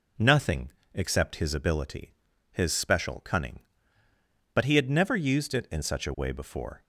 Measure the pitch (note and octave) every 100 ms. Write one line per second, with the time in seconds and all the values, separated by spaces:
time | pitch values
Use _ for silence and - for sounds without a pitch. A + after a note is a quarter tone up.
0 | _ - A2+ D3 - C#2+ C2+ _ _ -
1 | F#2 - E2 - D#2 D2 E2 D2+ C2+ -
2 | - _ _ _ _ - E2+ - - F2+
3 | - - - F2+ B1 - _ _ _ _
4 | _ _ _ _ _ - B2 D3 C3 D3
5 | G3 A#3+ C#3 C#3 D3 D#2+ - D#2+ C#2+ C#2+
6 | D2 C2+ C2+ C2+ C#2 C#2+ A1 -